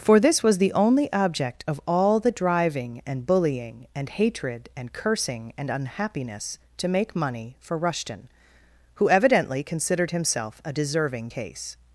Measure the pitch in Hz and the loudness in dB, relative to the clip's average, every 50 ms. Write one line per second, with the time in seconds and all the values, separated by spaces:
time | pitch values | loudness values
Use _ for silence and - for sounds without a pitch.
0 | - - 214 214 202 302 320 - - 220 208 175 196 185 - 180 202 226 254 285 | 6 8 8 8 8 6 4 4 2 2 4 4 2 2 4 4 4 4 4 4
1 | 294 - - 202 196 185 156 - 139 123 - _ - - 151 147 _ - 170 180 | 2 0 0 0 0 0 0 -2 -4 -4 -4 _ -6 -6 -6 -4 _ 0 0 2
2 | 190 202 214 220 214 247 - - 180 180 175 175 170 165 143 139 123 120 117 123 | 4 4 4 4 2 0 0 2 0 2 2 2 2 0 0 -2 -6 -6 -10 -12
3 | _ 139 135 127 120 - 185 190 170 151 135 123 120 113 113 117 131 _ _ 143 | _ -6 -6 -6 2 2 4 4 4 2 0 -2 -8 -10 -14 -16 -20 _ _ -8
4 | 139 131 - - 214 233 226 - - 131 117 117 120 - _ 131 123 123 - - | -8 -6 0 0 0 0 0 -2 -6 -6 -8 -8 -12 -14 _ -12 -12 -10 -12 -4
5 | - 220 220 214 - - 123 113 113 113 - - 143 147 - 135 139 123 - - | -2 -2 0 0 -2 -4 -6 -8 -10 -12 -10 -8 -4 -4 -4 -4 -4 -6 -4 -6
6 | 202 214 - 147 131 120 104 104 - - - - _ _ _ - - 180 185 190 | -6 -4 -4 -6 -8 -6 -8 -10 -10 -12 -12 -14 _ _ _ -6 -4 0 0 0
7 | 220 - - 180 156 135 120 117 110 117 131 _ - - 170 156 165 175 151 - | -2 -2 -2 -4 -4 -2 -4 -8 -12 -14 -16 _ -8 -8 -4 -2 -2 -2 -2 -4
8 | - - 113 87 - - _ _ _ _ _ _ _ _ _ _ _ _ _ - | -8 -10 -12 -12 -14 -20 _ _ _ _ _ _ _ _ _ _ _ _ _ 0
9 | 208 156 175 196 226 269 254 190 135 - 131 135 147 - 175 160 - - 185 170 | 4 4 6 6 6 4 4 4 2 0 -4 -6 -4 -4 -6 -4 -2 -2 0 0
10 | 175 160 175 170 165 - - 127 110 110 - - - 160 135 147 151 139 147 165 | 0 -2 -2 -2 -2 -2 -2 -4 -6 -8 -10 -12 -10 -6 -4 -4 -4 0 0 0
11 | 156 139 127 117 113 117 - 131 110 85 - - - - - _ _ _ | -2 -2 -4 -6 -8 -8 -8 -8 -10 -10 -12 -14 -14 -14 -16 _ _ _